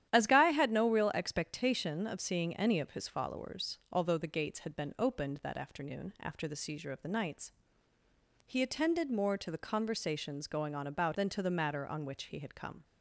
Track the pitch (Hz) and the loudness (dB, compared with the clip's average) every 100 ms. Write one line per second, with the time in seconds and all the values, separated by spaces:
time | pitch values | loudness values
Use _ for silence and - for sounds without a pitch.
0 | _ 240 220 269 339 294 269 220 233 220 | _ 4 8 8 8 6 4 4 4 4
1 | 208 - - - 165 - 254 247 165 151 | 4 2 -2 -2 -4 0 0 2 0 -2
2 | 220 185 - 180 170 - 214 180 139 - | -4 -4 -2 0 -2 0 2 2 0 -6
3 | - - - 65 - - - - _ 180 | -6 -4 -4 -6 -10 -8 -8 -10 _ 0
4 | 170 165 160 160 151 - 160 151 147 - | 2 0 0 -4 -4 -6 -8 -6 -6 0
5 | 262 - 143 143 143 - 143 - 143 135 | 0 0 -4 -4 -6 -6 -8 -8 -8 -8
6 | 175 - - - 156 147 - 151 147 131 | -10 -8 -10 -6 -6 -6 -8 -8 -8 -8
7 | 156 220 180 - - _ _ _ _ _ | -4 -2 -2 -6 -14 _ _ _ _ _
8 | _ _ _ _ _ 262 262 - 320 339 | _ _ _ _ _ 0 0 2 2 2
9 | 294 220 202 196 - 160 - 214 226 226 | 2 2 2 0 -4 -6 -2 0 0 -2
10 | 165 151 - 143 - 151 151 147 143 147 | -2 -2 -4 -8 -4 -2 -2 -4 -4 0
11 | 165 156 196 - 185 175 151 147 139 156 | 0 2 0 0 0 2 0 -2 -4 -4
12 | 139 139 - 147 139 - - - - _ | -4 -8 -10 -10 -10 -10 -12 -12 -20 _